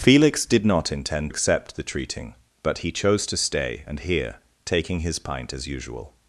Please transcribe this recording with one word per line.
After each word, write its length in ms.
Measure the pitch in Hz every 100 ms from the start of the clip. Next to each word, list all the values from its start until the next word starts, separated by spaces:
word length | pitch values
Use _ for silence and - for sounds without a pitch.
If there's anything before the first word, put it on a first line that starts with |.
Felix 460 | - 143 151 - -
did 180 | 117
not 260 | 104 87 -
intend 380 | 71 65 78 76
accept 500 | - - 82 - -
the 60 |
treating, 500 | - 73 65 - 57 - _ _
but 160 | 78 -
he 120 | 82
chose 360 | - 101 101 -
to 100 | -
stay 460 | - 78 65 57 -
and 120 | 71
hear, 380 | 85 82 58 - _ _
taking 360 | - 90 80 87
his 180 | 85 76
pint 340 | - 67 62
as 140 | 67 67
usual. 480 | 67 60 60 - _